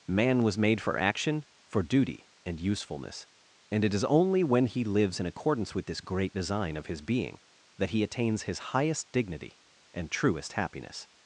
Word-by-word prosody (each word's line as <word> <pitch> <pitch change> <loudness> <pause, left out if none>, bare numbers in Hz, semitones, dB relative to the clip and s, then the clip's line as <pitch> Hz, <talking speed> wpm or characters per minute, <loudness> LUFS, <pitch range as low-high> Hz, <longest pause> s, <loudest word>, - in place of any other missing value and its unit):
Man 120 +7 +4
was 110 -1 +2
made 110 -1 +4
for - - -1
action, 150 +10 +1 0.2
for 105 - 0
duty, 130 +7 +1 0.2
and 85 -3 -6
usefulness; 85 -7 -5 0.4
and 105 +1 +2
it 105 - +2
is 100 - +1
only 185 +5 +5
when 125 -5 +5
he 120 +1 -1
lives 105 -4 +2
in 95 - -2
accordance 105 - -1
with - - -4
this - - -6
great 95 0 -2
design 95 -3 -2
of 75 0 -8
his 80 -4 -7
being 115 +9 -2 0.4
that - - -1
he 110 -1 +2
attains 110 0 -1
his - - -5
highest 150 +4 -1
dignity 100 - -3 0.4
and - - -7
truest - - 0
happiness. - - -6
105 Hz, 180 wpm, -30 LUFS, 95-125 Hz, 0.4 s, only